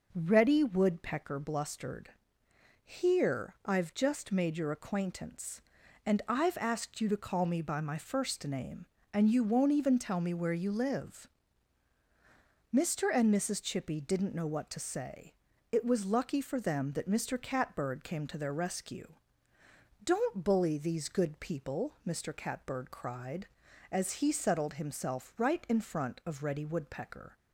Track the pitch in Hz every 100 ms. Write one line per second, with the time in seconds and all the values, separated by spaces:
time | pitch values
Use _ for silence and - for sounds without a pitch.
0 | _ 180 165 220 233 302 285 185 190 170
1 | - 151 - 143 151 147 147 - 135 120
2 | - _ _ _ _ _ _ _ _ -
3 | 359 359 214 120 - - - 190 170 -
4 | 269 294 - 190 170 160 151 156 - 202
5 | 190 - 156 - - - _ _ - -
6 | - 208 - 240 339 - 233 233 - -
7 | 220 202 - 180 180 170 156 147 151 156
8 | - 269 262 - 143 135 - - 180 _
9 | _ 208 214 247 214 240 285 294 269 254
10 | - 180 175 170 170 170 196 208 269 208
11 | 135 - - _ _ _ _ _ _ _
12 | _ _ _ _ _ _ _ 240 349 -
13 | 392 220 226 202 - 202 - 185 - 156
14 | 143 185 190 170 160 151 - - - 156
15 | 131 - - _ _ _ _ 233 240 247
16 | 196 233 262 285 - 262 196 143 139 143
17 | - 220 - 254 - 262 - - 139 131
18 | - 156 147 147 143 143 180 - - 123
19 | - - _ _ _ _ - - _ _
20 | 208 370 480 202 165 190 170 151 160 165
21 | 147 - 170 151 - 147 - 143 285 -
22 | 180 160 - - 156 135 - 131 131 -
23 | 127 123 123 165 - _ _ - - 190
24 | 185 - 285 - 220 160 151 - 147 -
25 | 151 127 - - 240 349 - 226 - 165
26 | 127 - - 139 147 143 151 165 139 -
27 | - - - - _